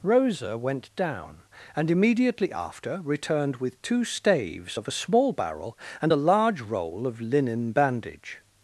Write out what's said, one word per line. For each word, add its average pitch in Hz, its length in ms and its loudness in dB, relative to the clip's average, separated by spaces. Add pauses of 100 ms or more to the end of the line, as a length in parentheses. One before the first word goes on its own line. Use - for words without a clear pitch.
Rosa 185 540 2
went 131 380 -4
down, 87 480 -4 (320)
and 156 160 0
immediately 220 600 2
after 120 500 -8
returned 147 560 -2
with 127 260 -4
two 240 200 0
staves 101 760 0
of 110 120 -6
a - 120 -6
small 240 340 2
barrel 82 460 -6 (240)
and 160 100 4
a 147 140 4
large 202 360 4
roll 101 460 -4
of 117 140 -6
linen 117 500 0
bandage. 120 720 -2 (240)